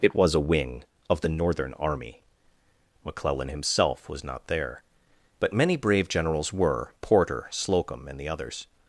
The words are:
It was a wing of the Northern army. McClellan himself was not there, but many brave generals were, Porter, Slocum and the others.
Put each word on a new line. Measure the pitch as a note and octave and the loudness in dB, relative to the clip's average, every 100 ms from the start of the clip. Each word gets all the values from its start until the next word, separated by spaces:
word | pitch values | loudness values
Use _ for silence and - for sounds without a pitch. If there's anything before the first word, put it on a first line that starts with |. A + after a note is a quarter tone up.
It | G#2+ | 4
was | - F2 | 4 4
a | D#2 | 4
wing | D2 D#2 C2 B1 - _ - | 2 2 0 -8 -16 _ -2
of | E2+ | 0
the | E2 | 0
Northern | D#2+ E2+ - C2 | 0 0 0 -4
army. | - D3+ C#3+ D#2+ - _ _ _ _ _ _ _ _ | -4 -2 -2 -8 -16 _ _ _ _ _ _ _ _
McClellan | - - - C2+ C2+ | -12 -4 -2 -2 -4
himself | D2 - - E2 - - | -6 -2 2 2 0 -8
was | C#2+ | -10
not | C#2+ B1+ - | -8 -12 -4
there, | E2 C2 B1+ _ _ _ _ _ _ | -4 -4 -10 _ _ _ _ _ _
but | F2 | 0
many | G#2 E3 E3+ | 2 2 2
brave | G#2+ G2 F#2 | 4 4 2
generals | F2+ E2 D#2 D2+ | 0 0 0 -2
were, | F#2+ E2+ B1 - _ | 0 2 0 -6 _
Porter, | - G#2 E2 A#1+ - | 4 4 4 -2 -8
Slocum | - - F#2 E2 C2 C2+ | -8 0 0 0 -10 -12
and | C#2 | -10
the | D2 | -6
others. | D#2 B1 - - _ | -6 -8 -12 -16 _